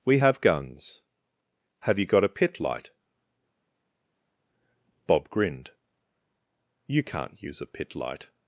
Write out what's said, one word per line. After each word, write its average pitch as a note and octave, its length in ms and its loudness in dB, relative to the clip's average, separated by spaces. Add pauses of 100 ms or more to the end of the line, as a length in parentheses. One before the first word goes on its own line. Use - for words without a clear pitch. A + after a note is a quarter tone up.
"We C3+ 160 4
have C3+ 240 4
guns. C#2 600 -2 (800)
Have G2+ 180 0
you G2 60 0
got G2 200 4
a G2 40 0
pit - 320 -2
light?" B1+ 300 -6 (2250)
Bob D#2 220 2
grinned. D#2 420 -4 (1160)
"You D3 160 0
can't - 380 -8
use D2 200 -12
a C#2+ 60 -8
pit - 280 -12
light. B1+ 360 -8 (160)